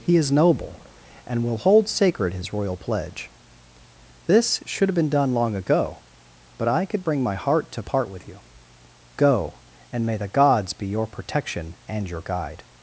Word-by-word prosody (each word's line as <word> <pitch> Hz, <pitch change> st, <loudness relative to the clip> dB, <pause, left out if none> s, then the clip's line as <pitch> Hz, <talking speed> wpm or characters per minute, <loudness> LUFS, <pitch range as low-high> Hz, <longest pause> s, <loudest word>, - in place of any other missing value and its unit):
He 175 Hz, 0 st, +4 dB
is 150 Hz, -4 st, +2 dB
noble 160 Hz, +4 st, +3 dB, 0.5 s
and 120 Hz, -1 st, -2 dB
will 120 Hz, -1 st, -2 dB
hold 205 Hz, -, +6 dB
sacred 175 Hz, -, +1 dB
his 90 Hz, +1 st, -7 dB
royal 100 Hz, -3 st, -3 dB
pledge. 95 Hz, -, -6 dB, 1.0 s
This 220 Hz, +6 st, +4 dB
should 195 Hz, -, 0 dB
have 190 Hz, -, -1 dB
been 160 Hz, -3 st, +2 dB
done 140 Hz, -3 st, +2 dB
long 120 Hz, -3 st, 0 dB
ago, 95 Hz, -1 st, 0 dB, 0.6 s
but -, -, -3 dB
I 180 Hz, +5 st, +2 dB
could 200 Hz, -1 st, -4 dB
bring 150 Hz, -6 st, 0 dB
my 100 Hz, -6 st, -1 dB
heart 145 Hz, +9 st, 0 dB
to -, -, -7 dB
part 135 Hz, -5 st, -1 dB
with 95 Hz, -1 st, -14 dB
you. -, -, -16 dB, 0.8 s
Go, 140 Hz, -7 st, +3 dB, 0.4 s
and 115 Hz, -2 st, -2 dB
may 110 Hz, -1 st, -1 dB
the 100 Hz, -1 st, -6 dB
gods 110 Hz, -6 st, +4 dB
be 100 Hz, -, -8 dB
your 110 Hz, +3 st, -2 dB
protection 85 Hz, -5 st, -6 dB
and 105 Hz, -3 st, -5 dB
your 85 Hz, -2 st, -7 dB
guide!" 90 Hz, -1 st, -6 dB
120 Hz, 180 wpm, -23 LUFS, 100-155 Hz, 1.0 s, hold